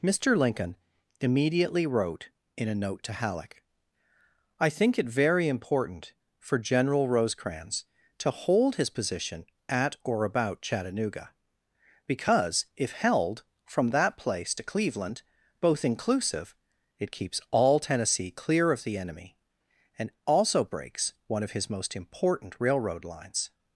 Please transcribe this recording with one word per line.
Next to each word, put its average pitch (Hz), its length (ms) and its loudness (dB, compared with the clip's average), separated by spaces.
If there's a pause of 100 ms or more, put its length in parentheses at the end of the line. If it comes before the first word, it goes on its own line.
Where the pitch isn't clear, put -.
Mister 196 320 2
Lincoln 110 400 2 (440)
immediately 160 680 2
wrote 101 440 0 (280)
in 113 100 0
a 110 60 0
note 101 300 -4
to 110 100 -8
Halleck: 95 500 -6 (960)
"I 160 80 4
think 214 300 2
it 135 100 0
very 151 400 2
important 120 680 -2 (260)
for - 180 -2
General 131 500 2
Rosecrans 110 760 -2 (320)
to 147 140 0
hold 233 460 4
his 139 120 0
position 87 560 -6 (240)
at 131 340 0
or 113 200 0
about 104 400 0
Chattanooga, 101 640 -4 (760)
because, 131 600 2 (100)
if 131 160 -2
held, 117 500 0 (220)
from 123 240 0
that 147 280 2
place 90 380 -4
to - 100 -8
Cleveland, 120 600 -4 (380)
both 160 220 2
inclusive, 131 720 -2 (440)
it 101 120 -6
keeps - 380 -6
all 131 300 4
Tennessee 113 520 -2
clear 165 400 0
of 131 120 -2
the 104 160 -4
enemy, 87 400 -12 (580)
and 113 140 -6 (160)
also 165 360 4
breaks - 520 -6 (120)
one 107 160 -2
of 104 100 -6
his 104 180 -4
most 95 240 -6
important 98 640 -4
railroad 117 440 0
lines... 85 460 -10 (260)